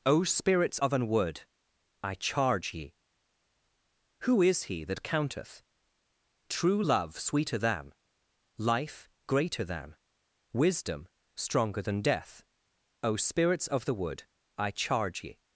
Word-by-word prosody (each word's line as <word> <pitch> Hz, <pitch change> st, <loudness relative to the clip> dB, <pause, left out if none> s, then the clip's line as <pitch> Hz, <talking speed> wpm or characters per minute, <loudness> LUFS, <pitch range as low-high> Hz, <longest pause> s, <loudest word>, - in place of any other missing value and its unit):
"O 150 Hz, +6 st, +6 dB
Spirits 185 Hz, -1 st, +3 dB
of 140 Hz, 0 st, +1 dB
an 125 Hz, -5 st, +1 dB
Wood, 90 Hz, -8 st, +1 dB, 0.6 s
I 100 Hz, -1 st, -4 dB
charge 125 Hz, -1 st, +1 dB
ye 80 Hz, -4 st, -10 dB, 1.3 s
who 250 Hz, -5 st, +4 dB
is 180 Hz, -1 st, +5 dB
he 85 Hz, -5 st, -6 dB
that 95 Hz, -, -5 dB
counteth 150 Hz, -5 st, -3 dB, 0.9 s
True 195 Hz, +5 st, +2 dB
love 85 Hz, -, +1 dB
sweeter 145 Hz, -5 st, 0 dB
than 100 Hz, -11 st, -1 dB, 0.6 s
Life 115 Hz, +6 st, -1 dB, 0.2 s
greater 135 Hz, -, +1 dB
than 85 Hz, -5 st, -8 dB, 0.6 s
Wisdom 115 Hz, -, +1 dB, 0.3 s
stronger 105 Hz, -2 st, 0 dB
than 100 Hz, +1 st, -2 dB
Death? -, -, -1 dB, 0.6 s
O 110 Hz, -2 st, +1 dB
Spirits 170 Hz, -, +2 dB
of 135 Hz, -4 st, -2 dB
the 135 Hz, -, +1 dB
Wood, 90 Hz, -5 st, -6 dB, 0.3 s
I -, -, 0 dB
charge -, -, -1 dB
ye!" -, -, -13 dB
120 Hz, 125 wpm, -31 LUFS, 95-155 Hz, 1.3 s, O